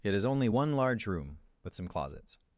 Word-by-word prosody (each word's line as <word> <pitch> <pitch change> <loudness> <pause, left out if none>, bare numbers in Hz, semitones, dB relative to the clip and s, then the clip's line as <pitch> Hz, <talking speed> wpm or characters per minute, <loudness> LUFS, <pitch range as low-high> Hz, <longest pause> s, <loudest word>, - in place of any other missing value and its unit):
It 100 -1 +2
is 100 - +2
only 130 -2 +3
one 140 +6 +3
large 130 -4 +2
room 75 -5 -5 0.2
with - - -11
some 90 -1 -7
closets. - - -8
110 Hz, 210 wpm, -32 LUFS, 90-130 Hz, 0.2 s, only